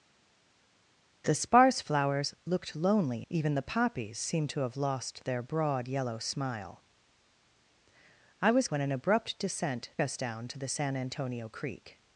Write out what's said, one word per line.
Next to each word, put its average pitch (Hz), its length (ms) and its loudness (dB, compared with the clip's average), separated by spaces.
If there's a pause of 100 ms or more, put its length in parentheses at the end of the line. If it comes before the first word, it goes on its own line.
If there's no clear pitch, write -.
(1300)
The 156 80 4
sparse 254 480 6
flowers 143 540 0 (100)
looked 175 300 -2
lonely; 156 540 2
even 151 260 0
the 139 80 0
poppies 127 560 -4
seemed 156 300 -2
to 147 120 -4
have 123 140 -2
lost 139 480 -4
their 123 180 -2
broad 139 460 -2
yellow 127 320 -2
smile. 113 640 -6 (1600)
I 202 100 6
was 254 180 4
when 143 120 0
an 139 100 0
abrupt 185 480 0
descent 143 600 -4
us 139 160 -2
down 117 340 -4
to 135 100 -10
the - 80 -6
San 139 280 -2
Antonio 127 540 -4
Creek. - 480 -10 (180)